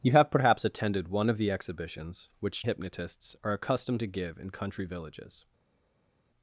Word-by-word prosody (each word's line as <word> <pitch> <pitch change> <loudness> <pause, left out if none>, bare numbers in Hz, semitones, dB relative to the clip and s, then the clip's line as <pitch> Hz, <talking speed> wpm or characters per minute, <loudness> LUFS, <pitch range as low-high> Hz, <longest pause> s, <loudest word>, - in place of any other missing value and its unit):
You 125 - +5
have 150 -1 +10
perhaps 135 -4 +6
attended 100 -5 0
one 105 +3 +2
of 120 - +3
the 105 -2 +2
exhibitions 85 -2 -7
which - - -3
hypnotists - - -5
are 105 - 0
accustomed 125 +2 0
to 115 - -1
give 90 -4 -5
in 95 - -10
country 100 0 -6
villages. 85 -4 -11
100 Hz, 160 wpm, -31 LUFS, 90-115 Hz, -, have